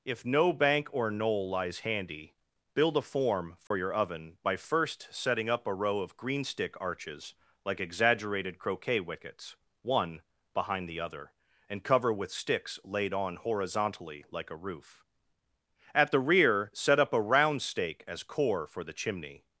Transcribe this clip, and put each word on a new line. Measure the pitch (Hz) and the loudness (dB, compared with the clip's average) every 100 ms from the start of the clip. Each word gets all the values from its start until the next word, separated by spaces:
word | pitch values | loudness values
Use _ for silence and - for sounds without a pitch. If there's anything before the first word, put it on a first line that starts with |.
If | - 120 | -6 -6
no | 123 139 180 | 0 4 4
bank | 147 143 147 147 | 4 4 4 0
or | 135 110 | -2 0
knoll | 104 110 107 92 | 0 0 0 0
lies | 92 92 87 | -2 -2 -4
handy, | 110 107 90 78 78 _ _ _ _ | -4 -4 -6 -10 -14 _ _ _ _
build | - 160 147 | 2 4 2
a | |
form | - 139 127 98 85 87 | 0 0 2 2 0 -10
for | _ 101 | _ -2
your | 95 | 0
oven | 98 95 82 82 82 | 0 0 -2 -10 -4
by | 98 | -2
first | 95 - 160 156 - - | -2 0 0 0 -6 -14
setting | - 131 117 110 | -4 0 0 0
up | 120 110 | -2 -2
a | |
row | 95 104 101 | 0 0 0
of | 90 - | -4 -8
green | 120 139 | -6 -4
stick | 135 - 90 - | -4 -4 -6 -4
arches, | 92 82 - 76 - _ _ _ | -6 -6 -10 -12 -14 _ _ _
like | 98 95 | -6 -4
exaggerated | 90 87 117 117 107 101 92 87 | -6 4 4 4 0 -2 -4 -6
croquet | 107 92 - 117 | -4 -4 0 -2
wickets, | 85 80 - - - - _ _ | -2 -10 -12 -16 -20 -20 _ _
one | 113 131 87 80 _ _ _ | 0 0 0 -8 _ _ _
behind | 98 90 95 85 | -4 -2 -4 -4
the | 82 | -6
other, | 82 76 73 _ _ _ _ | -6 -8 -16 _ _ _ _
and | 101 | -10
cover | - 131 120 | 2 2 4
with | 104 95 | -2 -4
sticks | - - 117 - - | -6 -2 -4 -4 -14
laid | 98 101 98 | -4 -2 -2
on | 95 95 | -2 -4
horizontally | 87 117 104 95 107 104 - 85 73 73 | -4 -4 -2 -2 -2 -2 -4 -12 -14 -10
like | 85 82 | -10 -8
a | |
roof. | 80 95 80 - - _ _ _ _ _ _ _ _ - | -10 -10 -10 -14 -20 _ _ _ _ _ _ _ _ -2
At | 147 147 | 2 4
the | 143 | 4
rear, | 131 185 139 101 107 | 6 6 6 4 0
set | - - 143 | -2 4 6
up | 135 | 6
a | 123 | 2
round | 107 135 156 143 | 4 4 4 2
stake | - - 87 76 - | -4 -2 -2 -4 -10
as | 85 | -10
core | - - 135 92 | -8 -2 0 0
for | 76 92 | -2 -8
the | 80 | -10
chimney. | - 113 95 73 69 _ _ | -6 -4 -4 -10 -16 _ _